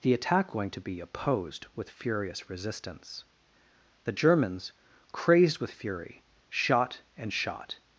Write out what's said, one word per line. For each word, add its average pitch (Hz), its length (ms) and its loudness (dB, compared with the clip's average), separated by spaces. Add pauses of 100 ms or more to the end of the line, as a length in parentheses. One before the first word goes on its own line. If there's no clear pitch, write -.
The 127 120 4
attack 180 380 2
going 101 240 -4
to - 80 -10
be 92 220 -8
opposed 90 760 -4
with - 160 -8
furious 104 580 -6
resistance. 95 760 -10 (800)
The 117 80 -2
Germans, 117 600 4 (400)
crazed 170 460 6
with 123 120 -6
fury, - 540 -8 (240)
shot - 520 0 (160)
and 113 160 -6
shot. - 460 -6 (200)